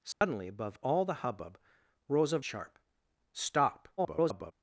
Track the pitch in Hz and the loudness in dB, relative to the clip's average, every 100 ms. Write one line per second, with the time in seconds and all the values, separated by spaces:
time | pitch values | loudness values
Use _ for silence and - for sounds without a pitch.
0 | - - 202 110 92 101 107 - 131 165 | -12 0 0 0 -6 -6 -8 -4 0 0
1 | 190 156 123 98 85 92 _ _ _ _ | 0 -2 -4 -6 -12 -14 _ _ _ _
2 | - 147 151 156 - 107 - _ _ _ | 0 2 2 0 -4 -10 -12 _ _ _
3 | _ _ _ - - - 139 - - - | _ _ _ -8 0 4 4 2 -12 -4
4 | 170 160 165 92 80 _ | -2 2 2 2 -10 _